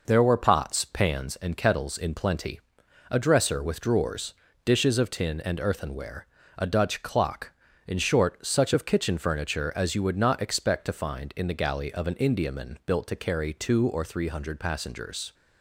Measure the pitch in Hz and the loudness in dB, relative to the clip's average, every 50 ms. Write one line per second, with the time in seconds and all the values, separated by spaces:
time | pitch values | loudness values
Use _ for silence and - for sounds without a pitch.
0 | _ - 110 113 120 123 120 113 - 120 95 76 - - - - - - - - | _ 4 4 6 6 6 4 4 6 6 6 6 4 -2 -4 -4 -4 -6 0 2
1 | 104 85 71 67 67 76 - - - 87 80 - - 113 95 71 67 71 - - | 2 2 2 -2 -4 -8 -8 -6 -4 -4 -4 2 2 2 2 2 -2 -6 -6 -4
2 | - 82 80 - - 98 87 82 - - - - _ _ _ _ _ _ _ - | -4 -4 -4 0 0 0 0 0 -4 -8 -10 -10 _ _ _ _ _ _ _ -20
3 | _ - - 127 120 151 160 135 - - 78 69 71 82 78 - - 113 120 101 | _ -2 -2 0 4 6 4 4 4 2 -2 -2 -2 -4 -6 -2 0 2 2 2
4 | 76 60 50 - - - - _ _ _ _ _ _ - 123 - - 139 117 123 | 2 0 -4 -6 -8 -10 -12 _ _ _ _ _ _ 2 2 4 4 2 2 2
5 | 123 - - - 92 80 78 80 - 90 87 80 73 101 95 - - 80 - 71 | 0 -2 -2 -4 -2 -2 -2 -4 -4 -4 -4 0 0 -2 -2 -2 -4 -8 -8 -8
6 | 65 - - - - _ _ _ _ - - - 95 90 95 107 104 - - - | -10 -10 -12 -16 -18 _ _ _ _ -20 -6 -4 -2 2 2 2 2 2 0 -8
7 | - - - 120 95 - - - - - _ _ _ _ _ _ _ - 95 90 | -8 -2 0 2 2 2 -2 -10 -14 -18 _ _ _ _ _ _ _ -4 -2 -2
8 | - - - 127 101 104 - _ - - - - 135 - - 147 - - - 202 | 0 4 4 4 4 4 2 _ -8 -2 2 2 2 2 2 0 2 2 0 2
9 | - - 90 85 - 87 78 73 73 - - 80 73 76 - - 92 85 - 104 | 2 0 -2 0 0 0 0 0 -2 -4 -2 -2 -2 -2 -2 0 -2 0 0 0
10 | 95 95 90 95 113 123 131 - 107 - - - - 110 90 - - - - - | 0 0 2 2 2 2 2 0 -2 -4 -4 -2 0 0 0 0 -2 -6 -4 -4
11 | - 76 69 65 71 71 - - 90 87 85 - 80 71 69 69 71 71 - - | -4 -6 -4 -6 -8 -10 -6 -4 -2 -2 -2 0 0 0 0 -2 -4 -4 -4 -4
12 | 78 85 82 - 135 139 127 95 80 69 67 67 62 62 69 - _ - 92 82 | -4 -4 -2 0 0 2 2 0 0 -2 -4 -6 -10 -10 -12 -10 _ -2 -2 -2
13 | - - - - - - 92 80 78 76 78 _ - - 120 117 120 127 - 82 | -2 -4 -10 -6 -2 -2 -2 -2 -2 -4 -6 _ 0 2 2 2 2 2 0 -4
14 | 80 - - 87 85 80 76 78 69 78 78 - - 87 78 73 - 78 58 57 | -6 -4 -4 -4 -2 -2 -4 -6 -6 -6 -8 -6 -4 -4 -4 -4 -6 -10 -10 -10
15 | 57 - - - - - _ _ _ _ _ _ | -12 -10 -10 -10 -12 -12 _ _ _ _ _ _